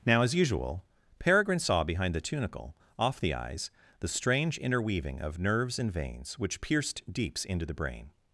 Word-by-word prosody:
Now, 115 -1 +8
as 125 - +4
usual, 170 - +1 0.4
Peregrine 190 0 +6
saw 90 - +3
behind 85 +2 -1
the 80 - -1
tunicle 65 +7 -5 0.2
off - - +1
the - - +1
eyes - - -6 0.3
the - - -4
strange 140 +5 +2
interweaving 105 - -1
of 75 +3 -6
nerves 115 +6 +1
and 115 -4 -1
veins, 65 -8 -7
which 90 -2 -3
pierced 150 -1 0
deeps - - -2
into 85 -3 -3
the 85 - -6
brain. - - -6
100 Hz, 175 wpm, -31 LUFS, 80-125 Hz, 0.4 s, Now